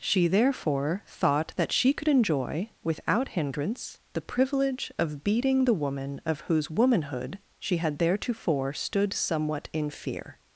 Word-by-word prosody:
She, 180 -3 +4
therefore, 175 - +1
thought 145 +3 0
that - - 0
she 265 +2 +5
could 295 - -7
enjoy, 190 - +2
without 205 - 0
hindrance, 150 - -2
the - - -1
privilege 265 0 0
of 150 -3 -2
beating 260 +5 +3
the 240 -3 +4
woman 140 -3 -4
of 160 -2 -1
whose 155 -2 0
womanhood 155 - +1 0.2
she 180 - 0
had 155 -3 -2
theretofore 170 - 0
stood 200 +5 0
somewhat 155 -2 -1
in 150 -1 -2
fear. - - -8
165 Hz, 140 wpm, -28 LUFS, 150-235 Hz, 0.2 s, she